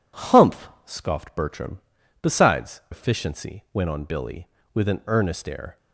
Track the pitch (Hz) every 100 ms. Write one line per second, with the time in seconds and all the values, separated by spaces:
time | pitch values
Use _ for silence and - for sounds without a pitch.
0 | _ - - 247 131 - - - - -
1 | - 76 - - 76 - - 92 _ _
2 | _ _ 170 - 160 69 58 - _ -
3 | - 113 90 73 - 95 _ 104 87 73
4 | 73 76 60 87 - _ _ 110 104 98
5 | - 110 95 78 - 69 87 - _